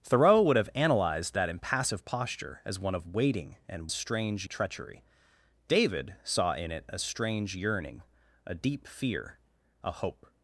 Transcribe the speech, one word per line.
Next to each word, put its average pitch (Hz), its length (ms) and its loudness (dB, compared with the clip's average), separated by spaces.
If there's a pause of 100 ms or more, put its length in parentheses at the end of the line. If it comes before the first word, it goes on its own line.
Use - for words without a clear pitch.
Thoreau 175 380 8
would 151 160 6
have 104 160 2
analyzed 95 600 2
that 90 160 2
impassive 107 560 -2
posture - 600 -6
as 95 140 -6
one 95 160 -2
of 85 180 -8
waiting 107 440 0 (120)
and 82 200 -8
strange 107 580 -2
treachery; - 600 -6 (640)
David 98 560 2
saw 87 300 0
in 85 180 -4
it 80 160 -8
a - 100 -10
strange 107 580 -2
yearning, 90 460 -4 (420)
a 92 120 -6
deep 143 320 -4
fear, 104 500 -6 (460)
a 87 80 -4
hope. - 380 -8 (140)